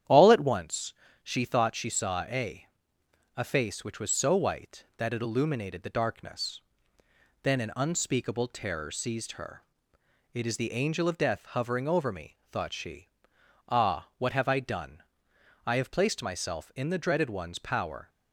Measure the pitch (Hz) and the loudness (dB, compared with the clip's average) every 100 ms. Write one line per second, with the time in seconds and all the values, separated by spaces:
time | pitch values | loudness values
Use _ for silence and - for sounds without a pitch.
0 | - 139 196 220 139 104 80 - - _ | 8 10 12 10 6 -2 -4 -10 -10 _
1 | - _ - 127 123 127 113 - 117 - | -20 _ -4 -2 0 2 2 0 -4 -2
2 | 101 90 82 127 110 67 _ _ _ _ | -2 -4 -4 -6 -6 -10 _ _ _ _
3 | _ _ _ - 123 143 110 - 107 - | _ _ _ -8 -2 0 0 -4 -10 -8
4 | 104 - 135 190 120 80 - - - - | -4 0 2 2 2 -2 -12 -20 -20 -6
5 | 117 117 120 113 156 135 98 85 - 120 | -4 -2 0 0 0 -2 -6 -8 -4 -2
6 | 113 - - - - - _ _ _ _ | -2 -4 -16 -6 -6 -6 _ _ _ _
7 | _ _ _ _ 139 135 107 - 147 175 | _ _ _ _ 0 0 0 -2 -2 -2
8 | - 127 - 113 123 - 101 82 76 - | 0 0 0 -4 -4 -4 -6 -4 -6 -6
9 | 123 113 - - - - _ _ _ _ | -6 -6 -8 -10 -12 -14 _ _ _ _
10 | _ _ _ 120 117 110 117 - 147 160 | _ _ _ -6 -4 -2 -4 0 -2 0
11 | 170 170 143 101 - 127 117 123 139 175 | 0 2 0 0 -4 -4 -2 -2 0 0
12 | 139 87 76 _ _ 104 85 - 87 71 | 0 -6 -14 _ _ -6 -4 -6 -10 -12
13 | _ _ _ _ _ _ - 120 104 78 | _ _ _ _ _ _ 0 4 4 2
14 | - _ 123 127 135 135 123 95 71 78 | -6 _ -2 0 2 0 -2 -6 -8 -16
15 | _ _ _ _ _ _ - 123 131 - | _ _ _ _ _ _ -2 -2 0 0
16 | 208 - 104 90 - 82 - - 143 180 | 0 0 -6 -4 -4 -6 -8 -6 -4 -2
17 | 180 151 139 98 85 87 - 120 87 60 | 0 0 0 -2 -6 -10 -4 -2 -2 -8
18 | - _ _ | -14 _ _